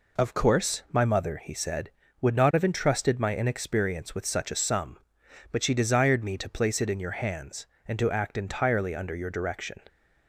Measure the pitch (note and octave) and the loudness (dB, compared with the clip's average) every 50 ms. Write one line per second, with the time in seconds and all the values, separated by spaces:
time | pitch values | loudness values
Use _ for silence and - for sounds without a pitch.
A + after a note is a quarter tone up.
0 | _ _ _ - B2+ - - - - A#2+ A2+ E3+ - - - - - _ - A#2+ | _ _ _ -2 -2 0 0 2 4 6 6 6 2 -2 -4 -6 -8 _ 2 2
1 | A#2+ A#2 G#2+ G2 F2 E2+ D#2 - - - D2+ - - D#2+ D#2+ D#2+ E2+ - _ _ | 4 4 2 2 0 0 -8 -8 -10 -12 -8 -6 -6 -4 -4 -6 -6 -8 _ _
2 | _ _ _ _ - B2 A#2+ B2 B2+ C#3+ D#3+ D#3+ F3+ F#3 F3 - - D3+ B2+ - | _ _ _ _ 0 2 4 6 4 6 4 4 2 0 -2 2 2 2 2 4
3 | - C#3 A#2+ B2 A#2 G#2+ G#2+ - A2+ B2 A#2+ - - - - A2 G2+ F#2+ F2+ D#2+ | 2 0 2 2 0 -2 0 0 0 -2 -2 -4 -6 0 0 2 2 0 -2 -6
4 | D#2+ - - G2 - - - - - - - - - - A#2+ G2 D#2+ B1+ B1 - | -8 -8 -10 -6 -6 -2 -4 -2 -4 -2 -4 -4 0 0 0 -2 -2 -6 -14 -20
5 | _ _ _ _ _ _ - - - - - A#2 - - B2+ A#2+ A#2 A2 B2 B2 | _ _ _ _ _ _ -20 -20 -14 -4 -4 -2 0 2 2 2 2 4 4 4
6 | C3 C#3 C3+ A#2+ A2 G2+ F#2+ F#2+ - - - - A#2 A2 G#2+ - A#2 G#2+ G2 G2 | 6 4 4 2 0 -4 -6 -6 -8 -10 -2 0 0 0 2 0 0 0 0 -2
7 | F#2 F2 - - - G#2 F2+ D#2+ C#2 C2+ - - - _ _ _ _ - A#2 G#2+ | -4 -6 -4 -4 -4 -4 -4 -6 -10 -12 -14 -14 -16 _ _ _ _ -8 -2 0
8 | A#2+ A2+ F#2+ G#2+ G#2 - - A2 G2 G2 - - C3 B2+ A#2+ G#2 F#2+ F#2 D#2+ D#2 | 0 0 2 0 -2 -2 -4 -6 -6 -6 -2 0 2 2 2 2 0 -2 -4 -4
9 | F#2 F2 E2 F2 F2+ F#2 F2 F2 F2+ F2+ F2 - - - - - _ - _ _ | -6 -6 -6 -6 -6 -4 -4 -2 -4 -4 -4 -6 -10 -12 -12 -14 _ -20 _ _
10 | _ _ _ _ _ | _ _ _ _ _